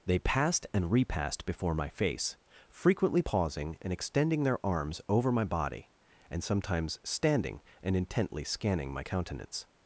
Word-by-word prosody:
They 90 Hz, -1 st, +3 dB
passed 150 Hz, -, +2 dB
and 95 Hz, -4 st, +1 dB
repassed 125 Hz, +2 st, +1 dB
before 85 Hz, -3 st, -1 dB
my 75 Hz, -3 st, -2 dB
face, -, -, -1 dB, 0.3 s
frequently 180 Hz, -1 st, +4 dB
pausing 80 Hz, -, 0 dB
and 95 Hz, -, -4 dB
extending 150 Hz, -, +2 dB
their 130 Hz, -5 st, +1 dB
arms 85 Hz, -4 st, -1 dB
over 120 Hz, +5 st, +4 dB
my 115 Hz, -2 st, +3 dB
body, 80 Hz, -6 st, -3 dB, 0.4 s
and 85 Hz, -, -4 dB
sometimes 90 Hz, -6 st, -1 dB
standing 150 Hz, -2 st, +1 dB, 0.2 s
and 95 Hz, +1 st, +1 dB
intently 90 Hz, 0 st, -2 dB
scanning 85 Hz, -10 st, -1 dB
my 65 Hz, -1 st, -5 dB
countenance. 90 Hz, +3 st, -5 dB
95 Hz, 145 wpm, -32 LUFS, 85-130 Hz, 0.4 s, frequently